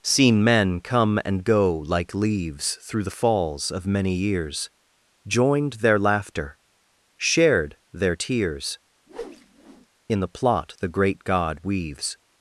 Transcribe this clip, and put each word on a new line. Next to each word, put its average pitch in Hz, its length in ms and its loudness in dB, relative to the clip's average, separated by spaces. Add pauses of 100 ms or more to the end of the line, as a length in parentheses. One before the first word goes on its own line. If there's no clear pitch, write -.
Seen 117 400 4
men 104 380 2
come 110 420 2
and 95 200 -2
go 98 340 2
like 87 380 -4
leaves 95 680 -4
Through 110 220 -6
the 92 80 -6
falls 87 580 -2
of 90 160 -8
many 98 300 0
years, 90 560 -4 (560)
Joined 135 460 0
their 110 260 2
laughter, 101 580 -2 (600)
shared 117 600 2 (160)
their 87 220 0
tears, 87 640 -4 (1300)
In 104 100 2
the 92 80 -2
plot 117 520 -2
the 92 100 -4
great 98 340 0
God 82 400 -2
weaves. 90 540 -6 (220)